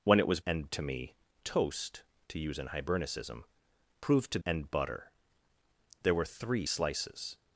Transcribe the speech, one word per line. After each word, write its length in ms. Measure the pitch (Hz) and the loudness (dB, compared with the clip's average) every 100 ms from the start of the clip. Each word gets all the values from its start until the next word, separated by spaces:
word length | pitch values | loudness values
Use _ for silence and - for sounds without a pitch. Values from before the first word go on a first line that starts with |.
When 160 | 101 104 | 8 8
it 80 | 87 | 8
was 120 | 87 | 2
and 280 | - 82 71 | 0 -4 -4
to 80 | - | -6
me, 340 | 73 65 64 _ _ _ | -4 -6 -8 _ _ _
toast 580 | - 180 120 - - - - _ _ | -2 0 0 -2 -10 -12 -20 _ _
(to 120 | 82 | -6
use 200 | 78 71 | -4 -4
an 80 | 65 | -6
Hibernicism) 760 | 73 67 90 71 65 60 58 - _ _ _ _ _ | -6 0 0 0 -6 -8 -12 -14 _ _ _ _ _
proved 280 | - 139 123 | 4 4 4
to 60 | 98 | -4
and 280 | 87 82 69 | 0 -2 0
butter. 400 | 76 67 60 - _ _ _ _ _ _ _ _ - | -2 -2 -6 -12 _ _ _ _ _ _ _ _ -2
There 140 | 92 | 2
were 100 | 85 | 2
three 400 | 80 - 113 123 | 0 -4 -2 -2
slices. 720 | 76 - 76 69 - - - - _ | -2 0 0 -2 -8 -10 -12 -14 _